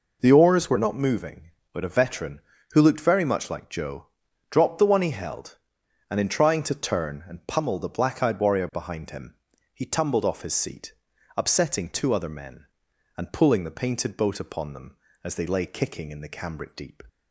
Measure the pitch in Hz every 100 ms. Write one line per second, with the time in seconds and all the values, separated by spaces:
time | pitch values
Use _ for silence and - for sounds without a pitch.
0 | _ _ 127 143 170 180 - 120 107 127
1 | 135 110 87 - 78 _ _ 78 87 -
2 | 127 - 78 71 _ _ _ 151 156 147
3 | - 190 156 107 - 69 - - 73 69
4 | _ _ _ _ _ 151 165 - 202 196
5 | 175 101 87 - - _ _ _ _ _
6 | _ 101 101 - 156 160 - 135 - 92
7 | 78 73 87 85 - - 147 92 90 -
8 | 127 - 120 98 104 98 87 85 - 80
9 | 78 71 65 _ _ _ _ _ 131 -
10 | 156 120 95 - 85 - - - - _
11 | _ _ _ - - - 165 - 85 -
12 | 139 104 82 76 69 64 _ _ _ _
13 | _ - 87 - 156 110 82 - 123 120
14 | 113 - 104 - - - 76 67 65 _
15 | _ _ 90 90 85 95 87 - 135 -
16 | 78 73 76 - 87 78 73 - - _
17 | - _ _